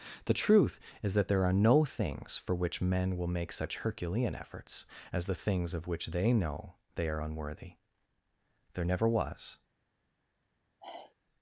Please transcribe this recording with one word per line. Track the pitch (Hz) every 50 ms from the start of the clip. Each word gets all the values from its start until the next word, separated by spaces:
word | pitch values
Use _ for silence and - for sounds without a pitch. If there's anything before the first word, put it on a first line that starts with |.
| - - - - -
The | - 110
truth | - - - 214 214 139 90 - - - - - - -
is | 101 95
that | 104 98
there | - 101 95 95
are | 92 92
no | 98 104 110 127 151 156
things | 135 - - 104 76 65 - - - -
for | - - - 92
which | 87 90 85 - -
men | 90 92 92 92 92 95 92
will | 90 87
make | 87 87 87 85 -
such | - - 80 78 -
herculean | - - - - - 90 82 92 117 127 98
efforts | 76 - - - - - - - - - - - - - - -
as | - 87 87
the | - -
things | - - 107 98 90 87 82 87
of | 82 80
which | 90 87 80 -
they | - 78 87 95 113
know | 127 110 90 78 71 - - - - _ _ _ _
they | - 85 78
are | 78 78
unworthy. | 76 78 80 78 76 73 76 - - 87 - _ _ _ _ _ _ _ _ _ _ _ _ _ _ _ _ _ _ _ _
There | 92 85
never | 85 92 90 113
was | 113 117 104 73 69 - - - - - _ _ _ _ _ _ _ _ _ _ _ _ _ _ _ _ _ _ _ _ _ _ _ _ _ - - - - - - _ _ _ _ _ _